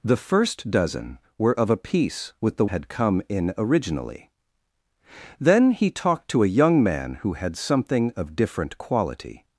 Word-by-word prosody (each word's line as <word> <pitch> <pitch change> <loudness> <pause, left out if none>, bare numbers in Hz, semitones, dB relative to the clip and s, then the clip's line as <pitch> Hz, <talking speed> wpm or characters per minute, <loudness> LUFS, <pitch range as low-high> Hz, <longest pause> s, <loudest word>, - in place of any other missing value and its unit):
The 125 +2 +3
first 210 +4 0
dozen 65 +2 -2 0.2
were 115 +2 +2
of 115 - +1
a 115 - +3
piece - - -3
with 110 -1 -1
the 110 - +2
had 90 -4 -6
come 110 -6 0
in 95 -3 -2
originally. 105 - -2 1.1
Then 220 - +6
he 210 -4 +1
talked 170 -2 -2
to 120 -6 +3
a 95 +3 +1
young 155 0 +6
man 70 -9 -2
who - - -3
had 90 0 -7
something 125 - 0
of 80 -4 -8
different - - -3
quality. - - -5
115 Hz, 165 wpm, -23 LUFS, -, 1.1 s, Then